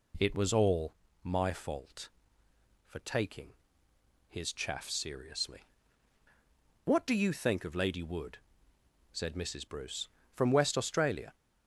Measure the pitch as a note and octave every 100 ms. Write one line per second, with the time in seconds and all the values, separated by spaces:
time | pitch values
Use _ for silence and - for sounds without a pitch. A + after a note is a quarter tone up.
0 | _ - G2+ G2 G2 A2 G#2 E2+ D#2 _
1 | _ _ F2 F#2 F#2 E2+ - D2 - -
2 | - _ _ _ _ _ _ _ _ -
3 | - B2 G#2 - - - _ _ _ _
4 | _ _ _ F2+ E2+ - - C#2 - -
5 | E2 C2+ B1+ - - B1+ - _ _ _
6 | _ _ _ _ _ _ _ _ - E4
7 | - A3+ G3 D#3+ B2 F#2+ F2 F2 F#2+ F2
8 | E2 E2+ C2+ - _ _ _ _ _ _
9 | _ - E2+ E2 E2+ D2 - D2+ C2+ -
10 | - _ _ - B2+ C#3 C#3+ - - -
11 | D3+ E2+ - - _ _